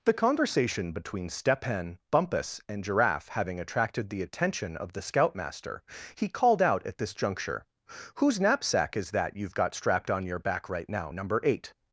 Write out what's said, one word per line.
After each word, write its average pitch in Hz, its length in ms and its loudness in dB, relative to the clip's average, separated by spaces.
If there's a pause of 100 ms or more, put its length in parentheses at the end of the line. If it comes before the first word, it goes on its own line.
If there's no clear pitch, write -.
The 233 80 6
conversation 190 800 2
between 90 360 -6
Step - 340 0
Hen, 90 360 -4 (100)
Bumpus - 580 0
and 104 160 -6
Giraffe 98 440 2
having 90 320 -2
attracted 107 500 -2
the 101 140 -4
attention 98 520 -2
of 90 180 -8
the 98 100 -6
scoutmaster, 92 800 -2 (320)
he 214 120 0
called 233 320 4
out 131 280 4
at 95 100 -8
this 107 160 -4
juncture: 92 540 -2 (480)
"Whose 277 240 4
knapsack 196 580 2
is 95 140 -4
that 95 260 0
you've 98 160 -6
got 90 220 0
strapped - 340 0
on 95 160 0
your 90 140 -4
back 92 300 -4
right 87 200 -4
now, 90 220 -4
Number 95 340 -2
Eight?" 113 300 0 (200)